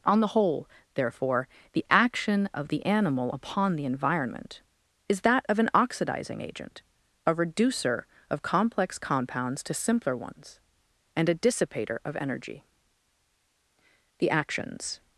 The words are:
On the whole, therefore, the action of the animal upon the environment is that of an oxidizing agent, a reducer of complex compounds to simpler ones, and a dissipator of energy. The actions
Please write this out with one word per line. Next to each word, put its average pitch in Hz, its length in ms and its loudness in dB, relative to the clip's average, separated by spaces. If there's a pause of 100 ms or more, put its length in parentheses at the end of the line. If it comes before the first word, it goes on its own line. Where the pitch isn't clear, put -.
On 208 160 4
the 220 80 2
whole, 185 400 2 (280)
therefore, 131 520 0 (260)
the - 160 -2
action 202 640 4
of 143 160 -6
the - 160 -4
animal 151 460 2
upon 190 440 -2
the 147 100 -2
environment 139 760 -2 (480)
is 202 120 0
that 247 280 4
of 208 100 2
an 226 160 2
oxidizing - 640 0
agent, - 420 -12 (440)
a 165 80 4
reducer 170 720 0 (240)
of 147 120 -2
complex 196 540 0
compounds 127 680 -2
to - 80 -6
simpler 226 420 0
ones, - 460 -14 (560)
and 160 120 2
a 170 60 2
dissipator 139 680 -2
of 147 100 -6
energy. - 480 -8 (1600)
The - 120 2
actions - 720 -4 (160)